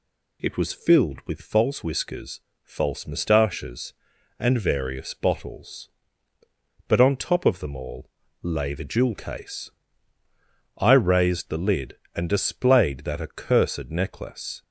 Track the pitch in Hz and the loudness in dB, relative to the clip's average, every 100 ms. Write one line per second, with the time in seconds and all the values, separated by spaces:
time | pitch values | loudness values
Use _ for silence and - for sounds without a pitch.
0 | _ _ _ _ - - 87 - - 170 | _ _ _ _ -4 -2 -2 -2 4 4
1 | 85 67 - - - 110 123 - 82 - | 4 -4 -8 -8 0 0 2 -2 -6 -4
2 | - 62 57 - _ _ _ - 73 71 | -6 -10 -10 -14 _ _ _ -2 -2 -2
3 | 78 71 - 110 107 - 69 62 - _ | -8 -8 2 4 4 -2 -10 -10 -14 _
4 | _ _ _ _ 120 127 92 71 65 65 | _ _ _ _ 0 2 2 0 -2 -6
5 | - - 92 85 73 55 - - - _ | -10 -2 0 0 -6 -12 -16 -18 -20 _
6 | _ _ _ _ _ _ _ _ _ 110 | _ _ _ _ _ _ _ _ _ 6
7 | 131 135 - 175 120 90 73 67 64 64 | 6 4 0 2 2 0 -6 -6 -8 -10
8 | - _ _ _ 87 78 71 71 73 113 | -14 _ _ _ -4 -2 -2 -6 -4 0
9 | 127 101 - 60 - - - _ _ _ | 0 -2 -8 -10 -10 -16 -16 _ _ _
10 | _ _ _ _ _ _ _ - 101 131 | _ _ _ _ _ _ _ 0 6 6
11 | 92 92 90 87 - 80 98 80 64 - | 6 4 4 0 -4 -4 0 0 -4 -14
12 | _ - 85 101 - - 127 131 80 67 | _ -6 -2 -2 -4 -2 4 4 2 -2
13 | 76 73 78 - - 123 90 - 64 82 | -6 -6 -6 -10 0 2 2 -4 -6 -4
14 | 95 - - - - - _ | -4 -6 -14 -12 -14 -14 _